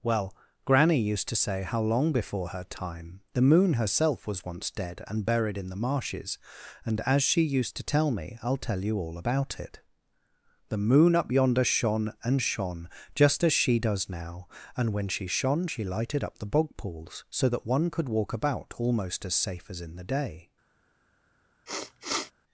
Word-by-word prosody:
Well, 110 Hz, -5 st, -1 dB, 0.3 s
granny 150 Hz, +3 st, +6 dB
used 105 Hz, -2 st, -1 dB
to -, -, -3 dB
say 95 Hz, -3 st, +1 dB
how 115 Hz, +4 st, -2 dB
long 120 Hz, +8 st, +2 dB
before 100 Hz, -, -2 dB
her 90 Hz, 0 st, -7 dB
time 85 Hz, 0 st, -10 dB
the 125 Hz, -, +1 dB
Moon 165 Hz, +7 st, +7 dB
herself 120 Hz, +5 st, +1 dB
was 100 Hz, -4 st, -5 dB
once 85 Hz, -1 st, -5 dB
dead 90 Hz, -4 st, -7 dB
and 110 Hz, 0 st, -3 dB
buried 110 Hz, -3 st, 0 dB
in 95 Hz, -1 st, -7 dB
the 95 Hz, -, -9 dB
marshes, 125 Hz, +6 st, -3 dB, 0.4 s
and 110 Hz, -1 st, -2 dB
as 135 Hz, +2 st, +4 dB
she 165 Hz, +4 st, +5 dB
used 135 Hz, -6 st, -1 dB
to -, -, -6 dB
tell 150 Hz, +1 st, +2 dB
me, 120 Hz, -1 st, -5 dB
I'll 125 Hz, +3 st, 0 dB
tell 105 Hz, -7 st, -4 dB
you 105 Hz, +1 st, -1 dB
all 85 Hz, -3 st, -6 dB
about 135 Hz, +8 st, -1 dB
it. -, -, -12 dB, 0.9 s
The 110 Hz, -, -3 dB
Moon 140 Hz, +12 st, +6 dB
up 170 Hz, -, +1 dB
yonder 130 Hz, -1 st, +4 dB
shone 110 Hz, -2 st, +2 dB
and 130 Hz, +3 st, +2 dB
shone, 90 Hz, -7 st, -2 dB, 0.2 s
just 145 Hz, +2 st, +5 dB
as 165 Hz, -3 st, +5 dB
she 120 Hz, -2 st, +4 dB
does 105 Hz, -5 st, -1 dB
now, 85 Hz, 0 st, -9 dB, 0.3 s
and 115 Hz, -4 st, 0 dB
when 100 Hz, -1 st, -2 dB
she 95 Hz, 0 st, -3 dB
shone 140 Hz, -, +1 dB
she 130 Hz, -10 st, -4 dB
lighted 115 Hz, +9 st, -3 dB
up -, -, -7 dB
the 105 Hz, -, -7 dB
bog 150 Hz, +8 st, +1 dB
pools, 80 Hz, -6 st, -10 dB
so 130 Hz, -, +2 dB
that 120 Hz, -2 st, -4 dB
one 145 Hz, +8 st, +2 dB
could 165 Hz, -4 st, -3 dB
walk 110 Hz, -2 st, -1 dB
about 135 Hz, +4 st, -3 dB
almost 115 Hz, -7 st, -1 dB
as 90 Hz, -, 0 dB
safe 90 Hz, -3 st, 0 dB
as 90 Hz, -3 st, -8 dB
in 85 Hz, 0 st, -11 dB
the 90 Hz, -, -12 dB
day. 125 Hz, -, -4 dB
110 Hz, 185 wpm, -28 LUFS, 95-135 Hz, 0.9 s, Moon